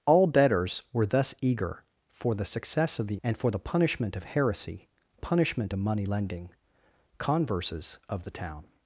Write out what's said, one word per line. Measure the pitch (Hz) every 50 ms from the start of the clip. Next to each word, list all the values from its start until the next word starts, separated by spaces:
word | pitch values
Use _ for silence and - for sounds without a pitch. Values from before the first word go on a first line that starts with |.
| _
All | 147 156 185 190
debtors | 170 139 139 139 135 110 90 90 90 - - - _
were | - 117 110
thus | 98 - 135 135 - - -
eager | 135 127 123 107 95 85 - - _ _ _ _ _ _
for | _ - - 120 110
the | 101 101
success | - - 113 - - - 151 160 160 -
of | - 110
the | 104 104 98
and | - 117 110
for | - - 120
the | 98 95
punishment | _ - - 170 170 151 - - 120 101 -
of | 95 -
heresy | - - 147 139 120 101 - - - 95 95 _ _ _ _ _ _ _
punishment | _ - - 170 175 165 - - - 107 95
the | 101
money | 95 98 104 107 104 98
lending | 98 101 104 101 92 90 87 87 90 - _ _ _ _ _ _ _ _ _ _ _ _ _
Converses | - - 147 170 160 117 101 87 85 - 80 78 - - - - _ -
of | 110 92 87
the | 95
town. | - - 92 82 76 76 - - _ _ _